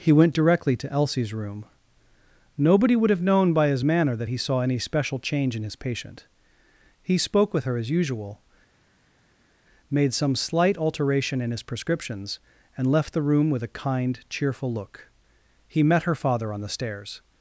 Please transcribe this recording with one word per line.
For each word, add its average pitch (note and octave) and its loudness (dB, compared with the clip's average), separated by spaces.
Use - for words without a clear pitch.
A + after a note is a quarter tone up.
He E3 4
went D#3 6
directly D#3+ 2
to - -10
Elsie's C#3 -2
room. G#2 -10
Nobody G3 4
would A3 2
have F#3 0
known F#3+ 4
by D#3 2
his C3+ 0
manner D3+ 2
that A2+ -6
he B2 -4
saw B2+ -2
any B2+ 0
special C#3 -4
change C3 -2
in A2 -6
his G#2+ -10
patient. A2 -10
He F#3 0
spoke G3+ 2
with D3+ -2
her B2+ -2
as A#2 -4
usual, C3 -2
made C#3 2
some C3+ 0
slight F3 0
alteration C#3 0
in A#2+ -2
his A#2 -8
prescriptions, - -6
and C3 0
left D3+ 0
the D#3+ 0
room D3 4
with C3 0
a A#2 -10
kind, B2+ -2
cheerful C3 -4
look. - -10
He D#3 2
met D#3+ 4
her D#3+ 0
father A#2 -2
on G#2 -8
the G#2 -8
stairs. G2+ -10